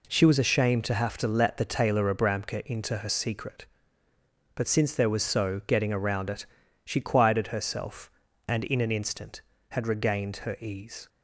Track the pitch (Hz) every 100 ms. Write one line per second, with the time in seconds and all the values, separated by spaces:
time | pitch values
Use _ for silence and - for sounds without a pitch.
0 | - - 165 139 120 - 123 120 - 104
1 | 113 - 110 113 113 - 110 - 113 104
2 | 101 95 107 101 101 107 - 113 - 107
3 | 104 - 120 104 - - - _ _ _
4 | _ _ _ _ _ - 123 - 151 -
5 | 113 107 - 113 95 98 - 110 104 101
6 | 101 98 95 101 - _ _ _ - 139
7 | - 135 113 113 104 110 - - 90 -
8 | - _ _ _ - 117 - 127 113 110
9 | 104 - 104 - _ _ _ - 113 107
10 | 113 101 101 98 113 98 110 98 110 -
11 | - _